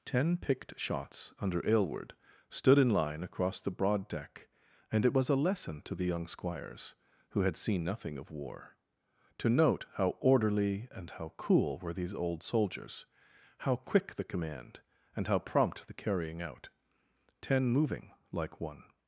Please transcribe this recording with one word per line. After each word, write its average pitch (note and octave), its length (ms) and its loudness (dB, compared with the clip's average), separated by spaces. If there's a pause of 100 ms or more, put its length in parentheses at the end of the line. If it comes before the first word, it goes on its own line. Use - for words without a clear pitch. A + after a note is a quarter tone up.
Ten D#3 320 2
picked - 420 -2
shots - 600 -6
under F2+ 280 0
Aylward E2 480 0 (340)
stood C#3+ 300 6
in B2+ 120 6
line D#2 320 2
across F#2 360 -2
the - 120 -2
broad G2 380 0
deck, - 380 -10 (440)
and A2 140 2
it B2 80 6
was C3 160 2
a C#3+ 60 4
lesson C3+ 480 -2
to - 120 -6
the F2+ 100 -2
young E2+ 220 0
squires D#2 680 -8 (360)
who G2+ 100 2
had F#2 160 2
seen F#2+ 260 0
nothing E2 340 -4
of C#2+ 140 -10
war C2+ 440 -10 (640)
to - 120 0
note B2+ 440 4
how F#2+ 160 2 (100)
orderly G#2+ 720 2
and F2 200 -10
how D#2+ 260 -8
cool F2 420 2
were F2 140 -6
these F2+ 200 -4
old E2+ 300 -4
soldiers, - 640 -2 (540)
how B2+ 180 0
quick - 380 0
the - 100 -4
command, D2+ 560 -6 (340)
and G#2 140 -4
how G2 100 2
prompt - 480 -2
the - 60 -16
carrying E2+ 500 -4
out, C#2+ 280 -10 (680)
ten C3 260 0
moving B2 460 0 (200)
like E2 260 -4
one. D2+ 320 -8 (160)